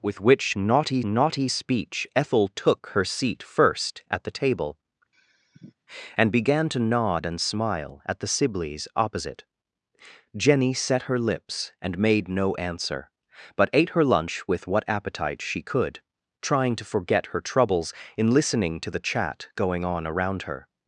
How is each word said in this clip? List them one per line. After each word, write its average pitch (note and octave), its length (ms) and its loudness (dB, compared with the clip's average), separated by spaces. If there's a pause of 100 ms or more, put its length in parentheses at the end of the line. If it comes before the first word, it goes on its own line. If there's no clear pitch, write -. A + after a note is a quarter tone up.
With G#2 180 -4
which B2 360 4
naughty B2 480 2
naughty B2+ 460 0
speech - 640 -4
Ethel B2 340 2
took - 460 0
her F#2+ 100 4
seat - 380 -4
first - 680 0
at F#2 140 -4
the - 60 -6
table, E2 480 -2 (1400)
and A2+ 140 4
began C#3 400 2
to C3+ 100 -2
nod A2 460 0
and E2+ 140 -6
smile F2 640 -4
at G2 140 -4
the A2 60 -4
Sibleys F2 600 -2 (100)
opposite. F2 480 -4 (920)
Jenny C3 380 4
set B2+ 280 -2
her B2+ 160 -2
lips - 600 -4
and F2+ 180 -4
made G#2+ 300 4
no F#2+ 280 0
answer, E2+ 540 -6 (460)
but G2+ 160 4
ate E3 180 4
her E3 140 2
lunch E2+ 420 2
with F2+ 200 0
what G2 220 0
appetite E2+ 540 -4
she - 200 -6
could, F#2+ 380 -4 (420)
trying C3 340 0
to G#2+ 80 -12
forget G2+ 420 0
her - 140 -4
troubles G2 520 2 (240)
in A2+ 140 2
listening A2 500 2
to - 100 -8
the E2 100 -4
chat - 560 -4
going F2+ 280 0
on F2 220 -2
around F2+ 380 -2
her. C#2 240 -10 (200)